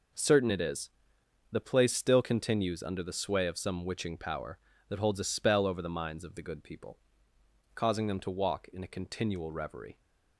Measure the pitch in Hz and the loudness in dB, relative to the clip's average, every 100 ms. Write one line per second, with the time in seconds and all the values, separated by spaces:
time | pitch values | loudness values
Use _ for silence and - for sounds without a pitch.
0 | _ - - 147 120 95 82 71 - _ | _ -4 6 6 6 0 -2 -4 -10 _
1 | _ _ _ _ _ 110 - 131 123 - | _ _ _ _ _ -4 2 4 6 4
2 | - 127 - 117 - 107 92 85 - 92 | 4 4 6 0 2 0 0 -2 -4 -4
3 | 87 - - 101 87 85 101 90 87 90 | -4 -6 0 2 2 -2 -4 -2 -4 -4
4 | 87 80 - 76 55 - _ _ _ 98 | -6 -6 -6 -6 -6 -12 _ _ _ 0
5 | 107 98 92 - 113 104 98 90 85 85 | 0 0 -2 2 4 4 4 0 -4 -4
6 | 80 80 82 87 80 78 - 80 - - | -4 -6 -10 -10 -8 -10 -10 -14 -14 -16
7 | _ _ _ _ _ _ _ - 113 107 | _ _ _ _ _ _ _ -2 0 2
8 | 107 95 - 92 95 73 - 92 90 - | 0 -2 -4 0 0 0 -8 -12 -10 -8
9 | 92 - 113 92 80 78 76 60 50 - | -10 -2 -2 -2 -4 -6 -6 -8 -14 -16
10 | _ _ _ | _ _ _